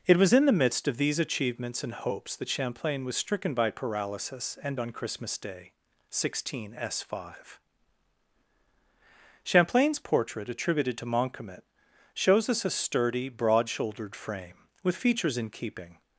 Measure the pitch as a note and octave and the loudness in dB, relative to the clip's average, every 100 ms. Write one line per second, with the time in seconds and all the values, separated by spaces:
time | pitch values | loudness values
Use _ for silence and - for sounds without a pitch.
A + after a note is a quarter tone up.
0 | - F3 F#3 B3 D4 F#3+ B2+ - D3 A#2+ | 6 6 8 6 6 6 4 2 -2 0
1 | C#3+ D3 D#3+ - C3 A#2 B2 A#2+ - G#2+ | 0 0 -2 0 -2 -2 -6 -6 -6 -4
2 | - G2 - - C3 - B2+ A#2+ D#3 C#3 | -4 -4 -8 -8 -4 -2 -4 -2 -4 -2
3 | B2+ - - G3+ F3 B2 A2+ - B2 G#2 | -4 -4 -2 -2 0 2 0 0 -4 -2
4 | G2+ G2+ - B2+ - - D3 C3 A#2 - | -4 -4 -8 -8 -10 -6 -6 -4 -6 -6
5 | A2+ - A2 - G#2+ F#2 F#2 _ _ _ | -8 -6 -8 -8 -8 -10 -16 _ _ _
6 | _ - D3+ - - C3 G#2 A#2 A2 - | _ -4 -4 -4 -8 -8 -10 -8 -6 -6
7 | - G2 F2 - - - _ _ _ _ | -6 -8 -8 -16 -20 -20 _ _ _ _
8 | _ _ _ _ _ _ _ _ _ _ | _ _ _ _ _ _ _ _ _ _
9 | _ - - _ - F3+ E3+ B3 D4 D4+ | _ -20 -20 _ 6 6 6 4 4 0
10 | - C#3+ A2+ A2+ G#2 A#2 - D3+ B2+ B2 | 2 2 2 -6 -8 -4 0 0 0 -2
11 | A#2+ A#2 B2+ - A2 F2+ _ _ _ _ | -2 0 0 -4 -14 -14 _ _ _ _
12 | _ - - G#3 A3 A#3+ F3+ - - C3 | _ 0 4 6 4 -2 -2 -4 -2 0
13 | A#2+ B2 C3 A#2 A2+ A2+ A2+ - A2+ G#2 | 2 0 -6 0 4 4 4 -2 -4 -4
14 | G#2 - - G2+ F2 - _ _ F#3 F3 | -10 -10 -8 -8 -10 -20 _ _ -4 0
15 | A#3+ A#3 E3 A#2+ A2 - A2+ - E2+ F2+ | 0 2 0 -2 -6 -6 -8 -8 -16 -20
16 | _ | _